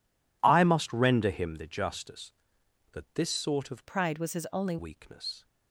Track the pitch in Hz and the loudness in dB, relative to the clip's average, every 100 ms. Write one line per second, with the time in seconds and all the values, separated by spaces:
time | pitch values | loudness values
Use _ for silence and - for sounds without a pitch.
0 | _ _ _ _ 127 160 180 160 - 117 | _ _ _ _ 6 6 6 4 0 2
1 | 127 123 101 87 85 80 82 - 92 - | 4 4 2 -2 -6 -6 -10 -4 -6 -6
2 | - - - _ _ _ _ _ _ - | -14 -18 -20 _ _ _ _ _ _ -18
3 | - - 170 - - 143 139 127 - 196 | -10 -6 -4 -4 -2 -4 -4 -14 -8 -4
4 | 175 156 165 175 156 190 196 165 117 76 | -2 -2 -6 -6 -6 -4 -4 -4 -8 -14
5 | - - - - _ _ _ | -20 -10 -10 -10 _ _ _